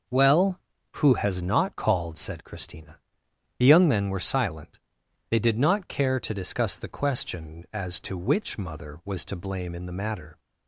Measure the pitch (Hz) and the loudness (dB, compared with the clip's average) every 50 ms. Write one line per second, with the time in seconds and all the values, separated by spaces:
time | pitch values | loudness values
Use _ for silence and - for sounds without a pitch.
0 | _ _ 123 131 135 135 143 165 190 196 180 _ _ _ _ _ _ _ - - | _ _ 2 4 6 6 6 6 4 2 0 _ _ _ _ _ _ _ -4 4
1 | - 143 120 - - 104 92 90 87 90 104 139 180 190 _ - - 110 98 87 | 4 4 6 6 2 0 0 0 0 2 2 2 2 0 _ -2 0 2 2 2
2 | 85 82 78 - - - 87 76 - - - 85 - - - 80 78 76 73 _ | 0 -4 -4 -4 -2 -2 -4 -8 -10 -12 -10 -10 -10 -10 -10 -14 -14 -16 -20 _
3 | _ _ _ _ _ _ _ _ _ _ _ _ 123 131 151 180 185 156 117 101 | _ _ _ _ _ _ _ _ _ _ _ _ 6 8 8 8 6 4 4 2
4 | 101 98 95 92 - - - 135 120 87 78 78 78 _ - _ _ _ _ _ | 0 -2 -2 0 0 0 0 0 0 0 -4 -8 -12 _ -20 _ _ _ _ _
5 | _ _ _ _ _ _ 117 113 101 117 107 110 135 160 196 208 - _ - - | _ _ _ _ _ _ 0 2 2 2 2 2 2 2 2 0 -2 _ -2 -2
6 | 139 131 131 127 - - 107 98 90 - - - 117 107 - - - 101 - - | 0 0 0 -2 -2 -4 -4 -4 -4 -4 0 0 0 -2 -2 -6 -8 -10 -6 -2
7 | 143 143 131 - - - - 82 80 78 80 82 85 _ - 104 92 92 87 - | -2 -2 0 -2 -4 -4 -6 -8 -8 -10 -12 -14 -14 _ -8 -6 -6 -4 -4 -6
8 | - - 101 90 90 107 151 208 - - - - 95 85 80 78 80 76 73 80 | -4 -4 -6 -4 0 0 0 0 0 -6 -6 -4 -6 -6 -6 -8 -10 -10 -12 -10
9 | _ 98 98 87 - - 101 90 90 98 95 92 90 87 85 87 90 90 90 95 | _ -6 -4 -4 -2 -4 -6 -4 -4 -4 -4 -4 -4 -4 -6 -6 -6 -6 -4 -4
10 | 101 110 110 92 76 78 - _ _ _ _ _ _ | -4 -4 -4 -6 -8 -16 -18 _ _ _ _ _ _